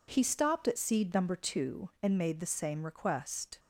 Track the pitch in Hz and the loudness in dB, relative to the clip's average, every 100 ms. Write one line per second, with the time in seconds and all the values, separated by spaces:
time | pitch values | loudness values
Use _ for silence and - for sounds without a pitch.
0 | - 262 247 - 302 320 254 - - 220 | 0 2 2 2 2 2 0 0 0 2
1 | 196 190 180 180 - - 131 - 185 _ | 2 2 0 -2 -2 0 -2 -4 -10 _
2 | 202 190 165 160 170 - 156 151 160 - | 2 2 2 -2 -4 -4 -2 -4 -6 -4
3 | 202 143 - - - - | -2 -2 -4 -10 -10 -14